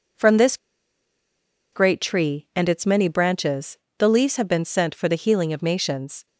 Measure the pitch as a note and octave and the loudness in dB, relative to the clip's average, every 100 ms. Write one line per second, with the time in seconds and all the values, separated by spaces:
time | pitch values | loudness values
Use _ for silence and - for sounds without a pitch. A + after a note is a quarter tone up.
0 | _ _ A3 A3 B3+ - _ _ _ _ | _ _ 2 4 2 0 _ _ _ _
1 | _ _ _ _ _ _ _ - F#3+ F3+ | _ _ _ _ _ _ _ 0 0 0
2 | - F#3+ D#3 D3 _ - F3 E3+ G3 G3+ | -2 -2 -2 -4 _ -2 -2 0 0 2
3 | F#3 E3 F3+ F3+ D3+ C#3 - - _ _ | 2 0 0 0 -4 -4 -8 -18 _ _
4 | G#3+ A3+ C4+ - G3 E3+ E3 - E3+ - | 2 4 2 -2 -2 -2 -2 -2 -2 -2
5 | E3+ - A3 G#3 D#3+ D3+ E3 F3+ - C3+ | -4 -2 0 0 0 -4 -4 -2 -4 -6
6 | C#3 - _ | -8 -16 _